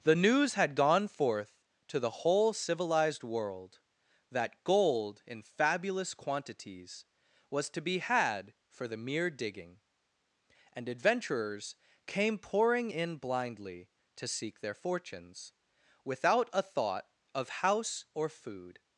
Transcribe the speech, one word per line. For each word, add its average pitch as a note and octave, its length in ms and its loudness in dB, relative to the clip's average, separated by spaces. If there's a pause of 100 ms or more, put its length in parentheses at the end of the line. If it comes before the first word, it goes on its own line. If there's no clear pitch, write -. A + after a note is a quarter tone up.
The D#3+ 120 8
news A#3 400 4
had D#3+ 180 2
gone D#3 340 6
forth A2 540 -2 (260)
to D3 120 -4
the A#2 240 -2
whole G3+ 300 4
civilized D#3+ 720 0
world G2+ 580 -6 (500)
that A#2+ 320 -4
gold C3+ 640 2
in A2+ 160 -12
fabulous F3+ 720 0
quantities G#2 880 -8 (460)
was C#3+ 180 -2
to E3+ 120 -6
be F3+ 180 -2
had A#2 560 0 (120)
for - 200 -10
the A2+ 100 -6
mere C#3+ 320 -2
digging, G2+ 500 -8 (960)
and B2 160 -8
adventurers B2 840 -2 (320)
came G#3 320 0
pouring A#3 500 2
in E3+ 300 -4
blindly A2+ 720 -6 (260)
to A#2+ 140 -8
seek - 320 -6
their G#2 140 -6
fortunes, F#2+ 760 -8 (520)
without F#3 480 2
a F#3+ 100 0
thought G#2 460 -4 (260)
of C3+ 140 -4
house G#3 560 -2 (100)
or D#3 140 -2
food. F#2 500 -14 (180)